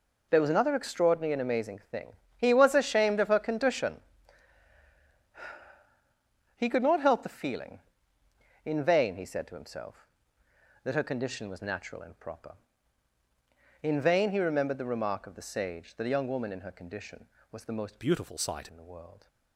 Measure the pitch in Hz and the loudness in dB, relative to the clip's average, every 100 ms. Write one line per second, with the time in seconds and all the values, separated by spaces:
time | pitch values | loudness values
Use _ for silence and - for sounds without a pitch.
0 | _ _ _ 160 147 170 269 277 - - | _ _ _ 4 4 4 2 0 -4 2
1 | 170 165 160 143 127 117 107 101 _ 110 | 4 4 0 -2 0 0 -2 -10 _ -10
2 | - - _ _ 240 240 269 294 - 220 | -10 -20 _ _ 4 8 8 6 2 2
3 | 214 208 202 214 - 226 262 - 104 78 | 4 2 2 2 2 0 0 0 -4 -6
4 | _ _ _ _ _ _ _ _ _ _ | _ _ _ _ _ _ _ _ _ _
5 | _ _ _ - - - - - _ _ | _ _ _ -18 -16 -16 -20 -20 _ _
6 | _ _ _ _ _ _ 233 254 262 330 | _ _ _ _ _ _ 0 2 4 4
7 | 277 254 - - 143 98 - - _ _ | 6 4 0 -6 -6 -6 -8 -16 _ _
8 | _ _ _ _ _ _ - 156 143 170 | _ _ _ _ _ _ -4 0 4 4
9 | 113 90 90 92 76 82 71 69 55 - | 4 -2 -8 -8 -8 -12 -12 -12 -14 -18
10 | _ _ _ _ _ _ _ _ 131 127 | _ _ _ _ _ _ _ _ -4 -2
11 | - 131 127 - 104 92 101 92 - - | -2 -4 -4 -6 -10 -8 -6 -6 -8 -14
12 | 87 87 - 78 - - _ _ _ _ | -16 -12 -12 -12 -16 -20 _ _ _ _
13 | _ _ _ _ _ _ _ _ 151 147 | _ _ _ _ _ _ _ _ -2 2
14 | 147 180 214 196 170 147 139 131 123 117 | 4 4 2 2 2 2 0 -2 -2 -2
15 | 107 98 - 95 - 113 92 85 82 - | 0 -2 -6 -16 -8 -6 -6 -8 -16 -6
16 | 117 139 127 131 110 95 92 - 87 104 | -2 -2 -2 -4 -6 -8 -12 -14 -12 -12
17 | - - - _ _ 113 - 110 104 - | -12 -18 -20 _ _ -14 -8 -6 -8 -6
18 | 123 175 - 85 - 76 - 82 85 85 | -2 -2 -2 -6 -6 -6 -12 -18 -18 -16
19 | 85 92 _ _ _ | -16 -20 _ _ _